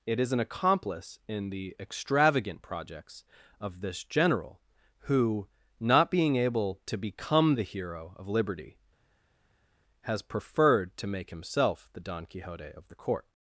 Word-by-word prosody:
It 115 +1 -1
is 125 +1 +1
an 125 - +2
accomplice 185 - 0
in 105 -2 -5
the 95 -1 -8
extravagant 140 - +2
projects - - -11 0.4
of 95 -3 -9
this 95 -3 -6
general, - - +1 0.4
who, 115 -7 +1 0.3
not 120 +8 +6
being 160 -6 +3
able 115 -6 0
to 115 - -3
become 150 +9 +3
the 110 - -1
hero 90 -3 -9
of 95 - -15
liberty, 100 -6 -3 1.2
has - - -3
preferred 100 - +3
to - - -6
make 95 -3 -6
himself 80 -1 -1
the - - -13
Don 85 -3 -9
Quixote 90 -2 -12
of - - -20
the - - -21
court." - - -3
105 Hz, 145 wpm, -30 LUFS, 95-125 Hz, 1.2 s, not